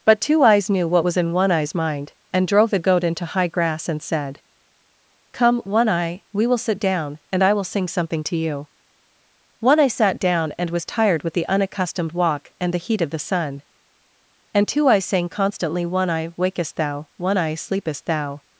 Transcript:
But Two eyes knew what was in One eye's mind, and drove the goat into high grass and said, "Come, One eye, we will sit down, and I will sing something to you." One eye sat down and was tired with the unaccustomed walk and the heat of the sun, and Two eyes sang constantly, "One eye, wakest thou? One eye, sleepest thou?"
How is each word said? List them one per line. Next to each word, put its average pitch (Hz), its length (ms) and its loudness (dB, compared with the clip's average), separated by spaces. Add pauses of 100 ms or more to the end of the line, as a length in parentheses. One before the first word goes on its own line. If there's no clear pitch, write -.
But 220 180 6
Two 311 220 2
eyes 208 260 4
knew 185 180 0
what 170 180 2
was 175 140 0
in 170 160 0
One 190 180 2
eye's 156 240 0
mind, 151 380 -4 (200)
and 185 140 2
drove 202 240 2
the 196 80 0
goat 180 240 2
into 170 240 -2
high 180 220 -2
grass 165 400 -2
and 156 120 -2
said, 143 420 -6 (920)
"Come, 240 300 2
One 220 260 2
eye, 175 340 -2 (100)
we 208 140 2
will 240 180 0
sit 208 140 0
down, 160 400 -2 (140)
and 185 100 2
I 196 120 4
will 202 180 -2
sing 185 160 -2
something 165 360 -2
to - 120 -4
you." 151 320 -4 (920)
One 277 200 4
eye 277 80 4
sat 214 320 0
down 170 380 0
and 170 120 -2
was 170 140 -2
tired 196 380 0
with 165 100 -4
the - 160 -2
unaccustomed 190 640 -2
walk 170 480 -2
and 175 140 0
the 175 120 -4
heat 220 140 0
of 151 100 0
the 160 80 -4
sun, 147 440 -4 (920)
and 208 140 2
Two 302 180 0
eyes 208 200 4
sang 175 240 -2
constantly, 180 560 -2
"One 180 240 -2
eye, 160 260 -2
wakest 180 400 -2
thou? 147 400 -4
One 190 220 -2
eye, 160 160 -2
sleepest 165 500 -6
thou?" 147 380 -4 (180)